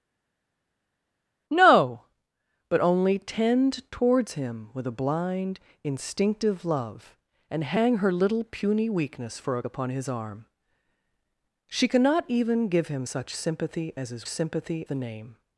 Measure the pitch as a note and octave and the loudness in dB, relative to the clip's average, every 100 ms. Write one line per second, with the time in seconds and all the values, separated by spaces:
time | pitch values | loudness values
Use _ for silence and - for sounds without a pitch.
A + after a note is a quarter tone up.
0 | _ _ _ _ _ _ _ _ _ _ | _ _ _ _ _ _ _ _ _ _
1 | _ _ _ _ _ D#4+ F#4 A3+ B2+ A#2 | _ _ _ _ _ 6 8 8 6 -4
2 | _ _ _ _ _ _ _ E3+ F3 F3+ | _ _ _ _ _ _ _ 4 4 4
3 | F#3+ G3 - - A3+ B3 C4+ - _ - | 4 0 -2 0 2 4 2 0 _ 0
4 | B3 B3+ A#3 D3+ B2+ A2+ G#2 C3 B2+ A2+ | 2 4 0 -4 -6 -6 -10 -8 -6 -4
5 | C3+ D#3+ F3+ F#3 F#3+ F#3+ _ _ D3+ C3+ | -2 -2 -2 -4 -6 -8 _ _ -6 -6
6 | - - G3+ G#3+ G#3+ F#3 E3+ D3 A2+ A2 | -8 0 0 2 -2 -2 -2 -2 -4 -12
7 | - _ _ _ _ D#3 C#3 G3 A#3 A#3 | -20 _ _ _ _ -6 -2 2 2 2
8 | G3 F3+ G3 A3+ A3 - G3+ G#3+ A3+ F#3+ | 0 2 0 0 -4 -4 0 0 0 -2
9 | D3 - A#2 - - B2 A#2+ - B2+ C3+ | -2 -6 -10 -6 -4 -4 -4 -4 -4 -4
10 | C3+ B2 A2 G#2 - _ _ _ _ _ | -4 -6 -8 -12 -18 _ _ _ _ _
11 | _ _ _ _ _ _ _ - B3 B3+ | _ _ _ _ _ _ _ -2 2 4
12 | C4 E4 E4+ A#3+ A#3 A#3 A3+ E3+ D#3 C#3 | 4 2 0 -2 0 0 2 0 0 -6
13 | B2+ C3+ - - - D#3+ D#3+ - D#3+ - | -4 -8 -8 -6 -4 -4 -6 -6 -8 -8
14 | A#2+ A#2+ - - D#3+ E3 - E3 D#3+ C#3 | -10 -10 -10 -6 -4 -4 -6 -8 -4 -6
15 | B2 A2 A2 A2+ _ | -6 -10 -14 -20 _